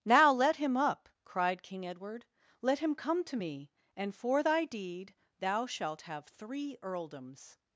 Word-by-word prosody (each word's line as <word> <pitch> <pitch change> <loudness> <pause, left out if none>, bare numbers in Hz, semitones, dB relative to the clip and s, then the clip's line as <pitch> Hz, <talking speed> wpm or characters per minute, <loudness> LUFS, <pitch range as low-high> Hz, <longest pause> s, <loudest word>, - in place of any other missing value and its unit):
"Now 270 +7 +10
let 270 +4 +5
him 290 -4 0
up," 280 +2 +1 0.2
cried 180 -1 0
King 190 -1 -10
Edward, 200 +6 -9 0.4
"let 265 +3 +3
him 310 -1 0
come 325 +3 0
to 275 -6 -5
me, 145 - -6 0.3
and 200 0 -4
for 265 +4 +2
thy 315 +1 +4
deed 195 - -8 0.2
thou 195 +5 0
shalt 155 -10 -5
have 150 -3 -9
three 275 +4 -8
earldoms." 150 -8 -9
215 Hz, 165 wpm, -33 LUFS, 180-285 Hz, 0.4 s, Now